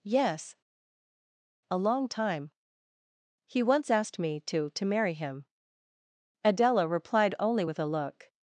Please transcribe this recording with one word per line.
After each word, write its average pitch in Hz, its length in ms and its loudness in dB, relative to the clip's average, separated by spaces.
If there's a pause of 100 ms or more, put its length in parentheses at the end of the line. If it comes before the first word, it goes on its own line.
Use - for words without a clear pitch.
'Yes, 202 520 -2 (1160)
a 185 60 -2
long 240 300 0
time. 175 440 -4 (920)
He 247 180 -2
once 277 260 2
asked 214 300 0
me 156 220 -2
to 156 300 -2
to - 140 -6
marry 196 300 0
him.' 143 300 -8 (960)
Adela 214 440 4
replied 185 520 2
only 214 260 0
with 160 160 -4
a 156 80 0
look. 151 440 -6 (120)